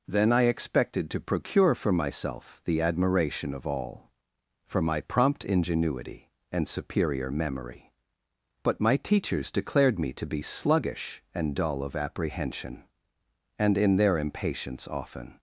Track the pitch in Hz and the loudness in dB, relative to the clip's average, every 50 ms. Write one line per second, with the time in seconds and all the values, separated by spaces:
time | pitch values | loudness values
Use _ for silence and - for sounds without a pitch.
0 | _ - 98 101 104 113 120 120 123 120 117 - - - - - 123 - - 98 | _ -2 0 2 4 4 4 4 4 2 2 0 -6 0 2 2 2 2 0 -4
1 | 80 78 - 85 - - 104 87 - - - 202 190 175 123 - - 107 92 85 | -2 -2 -4 -6 -2 -2 -2 -2 -2 2 4 4 6 6 4 2 2 2 2 2
2 | 76 71 69 - - 73 62 57 - - - _ _ - 82 78 82 85 82 82 | 2 0 -4 -4 -6 -6 -6 -8 -14 -20 -20 _ _ -2 0 2 2 0 2 2
3 | 95 92 92 92 82 73 - - - 73 69 67 62 71 71 69 62 60 50 50 | 2 2 2 2 2 0 -2 -6 -6 -6 -6 -6 -4 -4 -4 -4 -6 -8 -12 -16
4 | - _ _ _ _ _ _ _ _ _ _ _ _ _ - 101 82 82 78 78 | -20 _ _ _ _ _ _ _ _ _ _ _ _ _ -2 0 0 2 0 -2
5 | - - - 123 123 143 143 - - - 98 90 85 87 82 82 82 80 69 64 | -4 -2 0 2 2 2 2 -2 -2 0 2 2 2 2 0 0 0 0 -2 -4
6 | 60 - 53 - _ _ _ _ _ _ - 90 80 - - 92 - _ - 107 | -8 -12 -14 -14 _ _ _ _ _ _ -4 -2 -2 -2 -4 -8 -8 _ 0 0
7 | 90 78 71 65 64 65 69 76 80 76 67 65 62 60 60 - _ _ _ _ | 2 2 0 -2 -4 -2 -2 -2 -2 -2 -4 -6 -8 -10 -14 -16 _ _ _ _
8 | _ _ _ _ _ _ _ _ _ _ _ _ _ 123 110 - 104 110 127 139 | _ _ _ _ _ _ _ _ _ _ _ _ _ -2 0 2 2 2 2 0
9 | - - 208 202 - - 92 78 67 - - 98 92 - - 143 139 131 107 85 | 2 2 0 2 2 0 -2 -2 -2 -2 -4 -4 -4 0 2 4 4 4 2 0
10 | 80 65 - - - 76 76 76 71 - - - - 143 156 160 123 67 58 - | -2 -4 -4 -6 -6 -4 -4 -4 -4 -4 -8 -2 2 2 2 2 2 -2 -6 -6
11 | - - - - _ _ _ 90 80 76 71 85 87 80 71 67 69 69 65 78 | -12 -12 -14 -16 _ _ _ -2 -2 0 0 0 0 0 -2 -2 -4 -4 -4 -4
12 | 73 73 _ - 85 78 - 95 76 65 - - - 65 64 - - _ _ _ | -4 -4 _ -4 -4 -4 -2 -4 -4 -4 -6 -8 -10 -10 -12 -14 -16 _ _ _
13 | _ _ _ _ _ _ _ _ _ _ _ - 107 104 98 98 104 98 95 95 | _ _ _ _ _ _ _ _ _ _ _ 0 2 4 4 4 4 4 6 6
14 | 104 101 90 78 76 76 - - - 85 71 - - 67 65 - - 78 76 71 | 4 4 4 2 0 -4 -4 -4 -4 -4 -4 -4 -8 -8 -8 -8 -8 -6 -6 -6
15 | 65 - - 69 62 65 - _ | -6 -8 -12 -12 -12 -12 -16 _